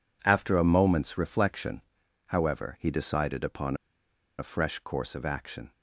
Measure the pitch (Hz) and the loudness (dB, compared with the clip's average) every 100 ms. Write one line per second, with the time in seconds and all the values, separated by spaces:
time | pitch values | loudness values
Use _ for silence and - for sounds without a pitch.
0 | _ _ 101 101 - 90 85 87 98 82 | _ _ 2 2 4 4 6 6 6 4
1 | 73 - 82 - 101 - - - _ _ | 0 -4 -4 0 0 -2 -8 -8 _ _
2 | _ _ _ 92 80 69 - - 82 73 | _ _ _ 0 0 -2 -8 -4 -2 -2
3 | - 76 76 67 71 - 69 69 _ _ | -2 -2 -2 -2 -6 -4 -4 -4 _ _
4 | _ _ _ - - - 78 - - 69 | _ _ _ -14 -8 -2 -2 -4 -6 -6
5 | 62 73 73 69 - - 58 _ | -6 -6 -6 -6 -8 -14 -14 _